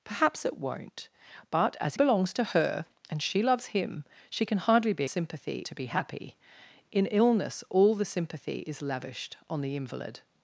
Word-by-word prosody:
"Perhaps 310 +7 +1
it - - -2
won't; - - -8 0.4
but - - +3
as - - -2
belongs 220 -10 +4
to 240 - +1
her, 165 -5 +1 0.2
and 150 -3 -4
she 195 - +2
loves 255 0 +3
him, 175 -7 -3 0.2
she 225 - 0
can 210 -1 0
hardly 225 +1 +5
be 140 - -2
sympathy 155 - -5
to - - -8
be - - -6
happy! - - -4 0.6
In 195 -1 +3
illness 220 0 +3
all 200 +4 +7
the 210 0 0
sympathy 170 -5 -5
is 150 -2 -8
lavished 130 -2 -6
on 155 -3 -3
the 140 +1 -3
invalid. 135 -3 -8
190 Hz, 170 wpm, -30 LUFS, 150-225 Hz, 0.6 s, all